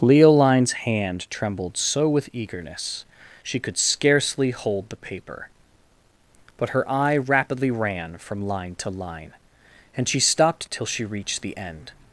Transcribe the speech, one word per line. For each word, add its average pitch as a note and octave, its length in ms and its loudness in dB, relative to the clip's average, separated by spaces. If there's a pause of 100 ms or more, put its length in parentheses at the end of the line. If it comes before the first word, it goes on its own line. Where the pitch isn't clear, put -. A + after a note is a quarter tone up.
Leoline's C3+ 680 8
hand G2+ 580 -4
trembled F#2+ 480 -6
so D3+ 320 0
with D3 240 0
eagerness, F2+ 720 -10 (380)
she - 160 -6
could A2 180 -6
scarcely C#3+ 720 2
hold G#2 380 -6
the G#2+ 60 -12
paper; - 540 -14 (1080)
but A#2+ 120 -2
her - 200 -2
eye C#3+ 280 0
rapidly C3+ 520 0
ran G2 480 -4
from G2+ 300 -8
line F2+ 300 -6
to - 120 -8
line, F2 440 -10 (640)
and B2+ 100 -2
she C#3 140 -2
stopped - 500 2
till - 160 -8
she - 160 -6
reached G2+ 380 -6
the G2 160 -8
end. E2+ 360 -14 (200)